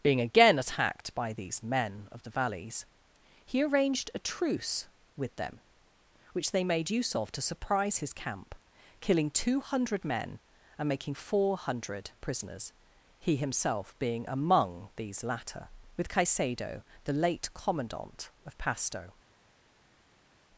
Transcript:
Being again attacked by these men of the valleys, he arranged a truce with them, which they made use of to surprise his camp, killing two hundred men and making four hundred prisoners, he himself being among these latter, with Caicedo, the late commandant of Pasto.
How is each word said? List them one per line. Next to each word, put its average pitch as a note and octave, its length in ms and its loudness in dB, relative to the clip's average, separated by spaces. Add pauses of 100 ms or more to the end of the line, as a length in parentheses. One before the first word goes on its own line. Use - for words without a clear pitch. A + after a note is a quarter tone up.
Being C3+ 180 6
again G3+ 360 8
attacked - 560 -2
by A#2 200 -2
these G2 280 -6
men A2 500 -2
of - 120 -16
the A#2 80 -12
valleys, A2 540 -2 (600)
he B3+ 160 0
arranged C#4 520 2
a - 60 -4
truce - 680 -2 (280)
with C3 200 -4
them, - 240 -6 (760)
which F3 180 -2
they F#3 120 2
made E3 260 0
use A#3 260 0
of A2 180 -2
to - 80 -4
surprise G3+ 560 0
his - 160 -4
camp, - 420 -10 (440)
killing D#3+ 300 4
two B3+ 320 2
hundred B3 420 -2
men G#2+ 360 -4 (400)
and D3 100 0
making C#3 240 -2
four G3 440 0
hundred A2 600 -6
prisoners, - 540 -6 (460)
he E3 160 2
himself B2+ 640 0
being A#2 280 -2
among C3 680 2
these G#2+ 280 -6
latter, - 440 -6 (300)
with F3 120 -2
Caicedo, C3 720 0 (220)
the D3 100 -2
late E3 400 0
commandant - 760 -6 (160)
of C#3+ 100 -18
Pasto. G2 560 -4 (1400)